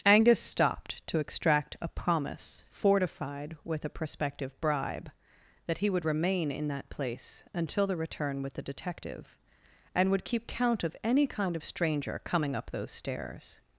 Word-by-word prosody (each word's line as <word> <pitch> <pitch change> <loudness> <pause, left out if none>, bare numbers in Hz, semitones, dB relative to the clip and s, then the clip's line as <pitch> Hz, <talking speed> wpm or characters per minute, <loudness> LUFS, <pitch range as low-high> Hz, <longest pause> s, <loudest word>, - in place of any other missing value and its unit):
Angus 220 +4 +9
stopped - - +3
to 160 - 0
extract 150 -1 +2
a 170 - -4
promise, 165 -3 -1
fortified 165 -6 +1
with 160 -2 -4
a - - -2
prospective 140 -4 -4
bribe, 150 -3 -1 0.6
that 165 - 0
he 205 0 +2
would 180 -3 0
remain 160 +1 +1
in 150 +2 -3
that 140 -2 -4
place 125 -4 -5
until 175 +4 +1
the 190 -3 -1
return 145 -4 -3
with 135 0 -5
the - - -6
detective, 165 +5 -8 0.6
and 185 +1 +4
would 195 -1 +2
keep 235 -1 -2
count 235 -5 +1
of 165 - -2
any 270 +5 +4
kind 195 -7 -1
of 165 - -5
stranger 155 -4 -1
coming 150 -5 0
up - - -6
those - - -4
stairs. - - -5
165 Hz, 160 wpm, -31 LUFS, 145-190 Hz, 0.6 s, Angus